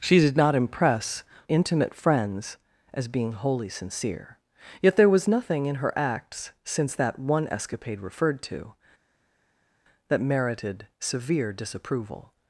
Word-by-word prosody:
She 180 Hz, 0 st, +7 dB
did 145 Hz, -4 st, +5 dB
not 150 Hz, -2 st, +6 dB
impress 120 Hz, -4 st, +1 dB, 0.3 s
intimate 160 Hz, -1 st, +2 dB
friends 110 Hz, -, 0 dB, 0.4 s
as 135 Hz, -4 st, -4 dB
being 115 Hz, -2 st, -2 dB
wholly 115 Hz, -1 st, -3 dB
sincere, 95 Hz, -1 st, -7 dB, 0.4 s
yet 190 Hz, 0 st, +7 dB
there 210 Hz, -2 st, +9 dB
was 190 Hz, 0 st, +4 dB
nothing 205 Hz, -, +1 dB
in 140 Hz, 0 st, -2 dB
her 140 Hz, +1 st, -1 dB
acts, -, -, -4 dB
since 145 Hz, -4 st, -1 dB
that 130 Hz, -5 st, -1 dB
one 150 Hz, +4 st, 0 dB
escapade 110 Hz, 0 st, -6 dB
referred 135 Hz, -, -2 dB
to, -, -, -10 dB, 1.3 s
that -, -, +1 dB
merited 120 Hz, -7 st, -2 dB
severe 130 Hz, -2 st, -1 dB
disapproval. 110 Hz, +3 st, -7 dB
135 Hz, 130 wpm, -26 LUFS, 110-155 Hz, 1.3 s, there